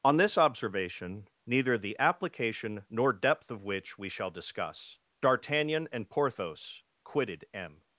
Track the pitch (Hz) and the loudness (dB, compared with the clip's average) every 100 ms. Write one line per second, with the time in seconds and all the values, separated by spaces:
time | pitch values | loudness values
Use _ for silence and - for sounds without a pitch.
0 | 139 151 202 - 156 120 113 98 90 - | 6 6 4 6 4 4 -4 -2 -2 -6
1 | 90 101 101 _ - 127 127 117 101 107 | -10 -10 -14 _ 0 0 2 2 0 0
2 | 147 175 180 - 113 110 110 104 98 113 | 0 2 -6 -4 -4 -4 -8 -8 -6 0
3 | 135 104 135 156 - 113 101 98 - - | 2 2 2 2 -4 -10 -4 -6 -6 -10
4 | 98 - 95 85 - - 85 - - - | -10 -6 -6 -6 -10 -6 -6 -6 -18 -20
5 | _ _ 135 127 - 151 151 156 160 120 | _ _ 2 2 2 0 0 -2 -2 -8
6 | 98 - 139 - 87 76 - - _ _ | -4 0 0 0 -6 -8 -14 -16 _ _
7 | - 147 117 80 - 104 85 76 _ | -4 -2 -2 -6 -12 -12 -12 -16 _